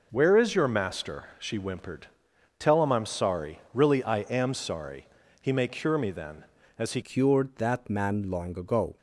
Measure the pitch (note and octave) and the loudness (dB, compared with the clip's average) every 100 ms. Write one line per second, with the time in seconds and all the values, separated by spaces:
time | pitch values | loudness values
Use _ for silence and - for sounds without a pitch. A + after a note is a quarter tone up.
0 | _ A2+ D#3+ G#3 A#3 F#3+ C#3 G#2+ F#2+ - | _ 2 6 6 4 2 2 2 -2 -6
1 | - C#2+ - - - G#2+ F#2+ F2+ - D#2 | -8 -10 -14 -14 -6 -6 -4 -8 -10 -14
2 | - _ _ _ _ _ D#3 D#3 D3+ A#2+ | -16 _ _ _ _ _ 4 6 6 2
3 | G#2+ - G#2+ F2 D2+ E2 - A#2 D3 C3+ | 0 -2 0 0 -6 -12 -8 2 4 4
4 | G#2+ A2 G2+ B2 B2+ C3 - E2 D2 C#2 | 0 -4 -2 -2 -2 -4 -6 -8 -8 -12
5 | - _ _ _ C#3 C3 B2 - D#3+ D#3 | -18 _ _ _ -2 0 -2 -2 -2 0
6 | A2 E2+ D2+ D#2 - _ _ - A2+ C3 | -2 -6 -12 -14 -20 _ _ -6 -4 -4
7 | - - C3+ C3+ C3+ - A2+ B2 - G2+ | -4 0 2 2 0 -2 -2 -2 -2 -2
8 | G2+ G#2 G2 F2+ F2 F2 F2+ A2+ E2 - | 0 -2 -2 -4 -6 -8 -2 -2 -2 -6